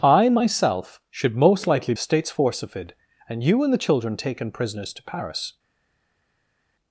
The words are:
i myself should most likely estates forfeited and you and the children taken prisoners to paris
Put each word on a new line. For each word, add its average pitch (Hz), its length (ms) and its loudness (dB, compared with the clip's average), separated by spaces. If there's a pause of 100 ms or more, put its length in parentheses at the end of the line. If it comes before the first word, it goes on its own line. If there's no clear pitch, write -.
i 165 260 6
myself 202 680 0 (120)
should 117 240 -2
most 180 320 4
likely 131 260 0
estates 156 380 -2
forfeited 110 640 -4 (340)
and 117 120 -6
you 196 220 2
and 277 100 2
the 247 40 0
children 113 400 0
taken 120 340 -6
prisoners 104 400 -6
to - 120 -18
paris - 500 -10 (1400)